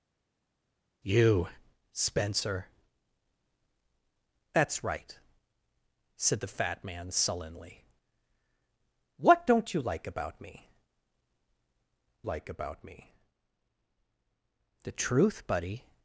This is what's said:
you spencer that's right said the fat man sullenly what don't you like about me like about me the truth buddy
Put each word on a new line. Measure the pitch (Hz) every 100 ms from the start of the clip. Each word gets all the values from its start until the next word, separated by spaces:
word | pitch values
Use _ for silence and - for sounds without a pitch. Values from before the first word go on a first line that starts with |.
| _ _ _ _ _ _ _ _ _ _
you | 98 107 113 98 87 - - _ _
spencer | - - - 104 104 110 95 - _ _ _ _ _ _ _ _ _ _ _ _ _ _ _ _ _ _
that's | 160 147 -
right | 107 76 - - - _ _ _ _ _ _ _ _
said | - - 113
the | 95
fat | - 90 87
man | 101 87 87
sullenly | - - 87 82 82 80 - _ _ _ _ _ _ _ _ _ _ _ _ _ -
what | 160 339
don't | 294 233 226
you | 156
like | - 85 -
about | 92 78 -
me | 87 - - _ _ _ _ _ _ _ _ _ _ _ _ _ _ _
like | 107 85 -
about | - 71 -
me | 85 - - _ _ _ _ _ _ _ _ _ _ _ _ _ _ _ _ _
the | -
truth | - - 123 208 - -
buddy | 92 90 110 - _